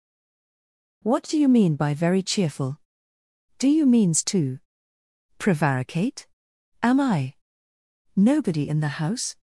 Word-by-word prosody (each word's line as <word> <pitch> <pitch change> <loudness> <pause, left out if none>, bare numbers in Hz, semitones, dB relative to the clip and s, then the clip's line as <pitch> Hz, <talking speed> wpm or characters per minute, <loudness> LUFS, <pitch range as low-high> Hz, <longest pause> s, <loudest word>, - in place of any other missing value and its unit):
"What 275 +9 0
do 320 - -3
you 290 -3 +4
mean 210 -11 +5
by 145 0 -2
very 175 +5 +1
cheerful? 150 -8 -3 0.8
Do 260 - +1
you 300 +2 +4
means 215 - +4
to 140 -9 -2 0.8
prevaricate? 165 - -2 0.5
Am 250 +4 +3
I 150 - -1 0.8
nobody 195 - +2
in 150 +1 -1
the 150 +1 -4
house? 210 +11 -3
185 Hz, 115 wpm, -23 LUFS, 150-245 Hz, 0.8 s, mean